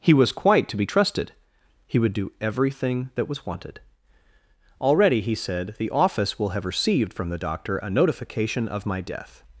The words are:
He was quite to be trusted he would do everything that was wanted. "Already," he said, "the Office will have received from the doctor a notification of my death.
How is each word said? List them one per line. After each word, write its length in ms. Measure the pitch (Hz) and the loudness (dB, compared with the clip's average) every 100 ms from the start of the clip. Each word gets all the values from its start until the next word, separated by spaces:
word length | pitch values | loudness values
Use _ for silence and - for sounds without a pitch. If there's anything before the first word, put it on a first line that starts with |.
He 120 | - | 6
was 200 | 147 123 | 6 4
quite 340 | - 190 202 - | 2 4 4 2
to 80 | |
be 100 | 101 | -4
trusted 460 | 104 196 202 - - _ _ _ _ _ _ | 0 2 2 -2 -6 _ _ _ _ _ _
he 80 | 123 | 0
would 140 | 113 | 2
do 180 | 104 95 _ | 0 -6 _
everything 680 | 107 113 135 135 127 123 127 | -6 0 -2 0 -4 -2 -4
that 120 | - - | -6 -6
was 180 | 143 | -6
wanted. 360 | - - - - - _ _ _ _ _ _ _ _ _ | -8 -10 -10 -16 -20 _ _ _ _ _ _ _ _ _
"Already," 400 | 135 156 202 120 | 2 4 4 4
he 160 | 98 | 0
said, 400 | 107 - 90 92 110 | -4 -2 -4 -4 -4
"the 120 | 113 | -2
Office 500 | 139 180 - 101 - | 2 2 2 -4 -2
will 100 | 101 | -2
have 140 | 98 | -2
received 480 | 92 - - 139 101 | -4 -2 0 0 0
from 160 | - 85 | -4 -4
the 100 | 85 | -4
doctor 400 | 82 80 - 98 | -4 -6 -4 -6
a 100 | 104 | -2
notification 800 | 104 170 - - - 110 - 113 | 2 2 0 -8 -4 -2 -2 -4
of 160 | 104 | -4
my 160 | 101 95 | -4 -4
death. 420 | 92 - - - - - | -6 -10 -12 -20 -20 -20